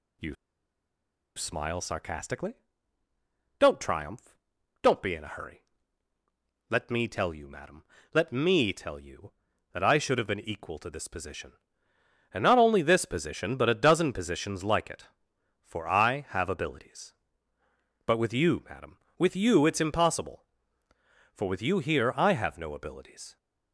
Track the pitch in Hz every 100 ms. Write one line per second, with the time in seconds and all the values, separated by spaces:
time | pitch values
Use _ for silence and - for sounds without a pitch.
0 | _ _ 80 69 _ _ _ _ _ _
1 | _ _ _ - - 78 76 87 - 85
2 | - 82 - 127 190 - _ _ _ _
3 | _ _ _ _ _ _ 277 226 - 80
4 | 76 107 - _ _ _ _ _ - -
5 | 98 80 73 - - - _ _ _ _
6 | _ _ _ _ _ _ _ 120 - 120
7 | 117 - 92 78 71 71 71 76 _ -
8 | _ 151 165 123 165 185 107 - 85 73
9 | 71 67 101 _ _ _ _ 87 101 147
10 | - 127 104 104 - 104 - 78 90 78
11 | - 85 78 71 - _ _ _ _ _
12 | _ _ _ - 156 247 226 214 147 180
13 | - 87 76 - 92 127 113 113 143 165
14 | 160 104 85 85 - 98 101 101 - -
15 | - _ _ _ _ _ _ 85 82 95
16 | 113 139 143 98 90 87 82 67 - -
17 | - _ _ _ _ _ _ _ _ _
18 | - 113 113 117 170 104 - 69 73 _
19 | _ _ - 180 220 196 151 156 160 160
20 | 170 - - - _ _ _ _ _ _
21 | _ _ _ - 95 95 123 196 143 151
22 | 117 131 185 156 90 82 80 73 78 65
23 | - - - _ _ _ _